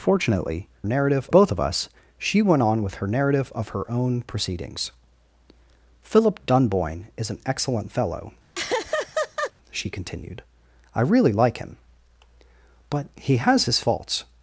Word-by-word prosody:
Fortunately 100 - 0 0.2
narrative 135 +4 +1
both 195 +4 +7
of - - -3
us, - - 0 0.3
she 210 +1 +2
went 170 - +5
on 110 +1 +2
with 95 -3 -5
her 100 - -5
narrative 135 +4 +1
of 110 -2 -5
her 100 +1 -6
own 120 +1 -1
proceedings. 105 -6 -4 1.1
"Philip 215 -2 +3
Dunboyne 95 -7 +1
is 115 -1 -5
an 105 - -7
excellent 125 -5 -2
fellow," - - -4 1.4
she - - -5
continued; - - -11 0.5
"I 115 - +1
really 235 - +5
like 115 +2 +3
him - - -13 1.2
but 145 -1 -3
he 135 -2 +1
has 255 - +4
his 120 - +4
faults. - - -1
125 Hz, 135 wpm, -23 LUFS, 105-140 Hz, 1.4 s, both